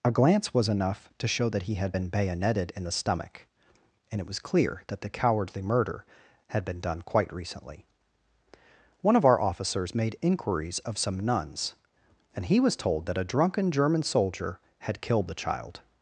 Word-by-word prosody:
A 120 Hz, -, +4 dB
glance 180 Hz, -, +5 dB
was 120 Hz, -4 st, +3 dB
enough 100 Hz, -1 st, -1 dB
to 120 Hz, -, -1 dB
show 120 Hz, +1 st, +2 dB
that 100 Hz, -3 st, -2 dB
he 110 Hz, +3 st, -3 dB
had 95 Hz, 0 st, -3 dB
been 95 Hz, -1 st, -3 dB
bayoneted 95 Hz, +1 st, 0 dB
in 95 Hz, -, -7 dB
the 85 Hz, -, -6 dB
stomach, -, -, -3 dB, 0.6 s
and 105 Hz, -, -3 dB
it 90 Hz, -, -8 dB
was 100 Hz, 0 st, -4 dB
clear -, -, +1 dB
that -, -, -8 dB
the -, -, -8 dB
cowardly 105 Hz, -6 st, 0 dB
murder 110 Hz, +3 st, 0 dB, 0.4 s
had 110 Hz, -3 st, -2 dB
been 90 Hz, -2 st, -6 dB
done 85 Hz, -1 st, -5 dB
quite -, -, +1 dB
recently. 90 Hz, 0 st, -11 dB, 1.2 s
One 210 Hz, +5 st, +6 dB
of 235 Hz, -, +5 dB
our 125 Hz, -2 st, +8 dB
officers 95 Hz, 0 st, -2 dB
made 110 Hz, -1 st, -1 dB
inquiries 90 Hz, -, 0 dB
of 115 Hz, -4 st, -7 dB
some 95 Hz, -1 st, 0 dB
nuns, 105 Hz, -, -2 dB, 0.6 s
and -, -, -5 dB
he 200 Hz, +8 st, +5 dB
was 255 Hz, -3 st, +4 dB
told 80 Hz, +2 st, -1 dB
that 90 Hz, -, -2 dB
a 95 Hz, -, 0 dB
drunken 175 Hz, -, +2 dB
German 155 Hz, +2 st, +3 dB
soldier 95 Hz, -9 st, 0 dB, 0.2 s
had -, -, -5 dB
killed -, -, +1 dB
the -, -, -8 dB
child. -, -, -5 dB
105 Hz, 185 wpm, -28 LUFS, 95-125 Hz, 1.2 s, our